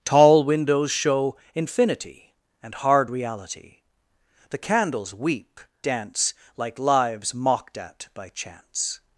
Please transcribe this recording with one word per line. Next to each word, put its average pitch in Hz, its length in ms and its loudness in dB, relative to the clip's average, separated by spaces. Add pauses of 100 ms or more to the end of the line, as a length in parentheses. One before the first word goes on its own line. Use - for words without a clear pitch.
Tall 151 380 8
windows 143 480 0
show 135 460 -2 (180)
Infinity; 160 760 -4 (280)
And, 113 140 -18
hard 135 360 2
reality, 113 680 -10 (720)
The - 80 -8
candles 131 560 -2
weep 120 480 -6 (200)
dance 113 520 -4 (220)
Like 117 220 -8
lives 123 560 0
mocked 123 440 -2
at 92 360 -16
by 95 140 -14
Chance. - 720 -12 (180)